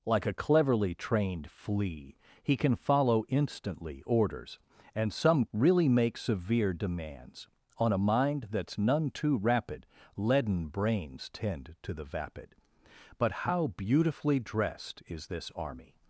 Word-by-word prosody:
Like - - +1
a - - 0
cleverly 125 - +3
trained 95 - -2
flea, 90 -10 -5 0.2
He 140 - +2
can 135 -4 +3
follow 125 -6 +3
instantly 95 - -3
Orders, 115 -4 0 0.4
and 110 -1 -1
some 160 -6 +4
Really 165 +9 +5
make 120 -2 +3
severe 105 -1 0
demands 80 -8 -7 0.3
On 115 -2 +2
a 95 - +1
mind 125 +5 +2
that's 105 -2 -5
none 140 +7 +2
too 150 -3 0
rapid, 115 +2 0 0.3
Leaden 105 - +1
brains 100 -7 -3
tend 75 +5 -7
to - - -6
the - - -9
vapid. - - -9 0.6
But - - +2
how 175 -3 0
beautifully 145 +5 +1
dressed 110 -2 -4
Is 80 -2 -10
this 85 -5 -7
army! 65 - -10
110 Hz, 135 wpm, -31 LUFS, 90-135 Hz, 0.6 s, Really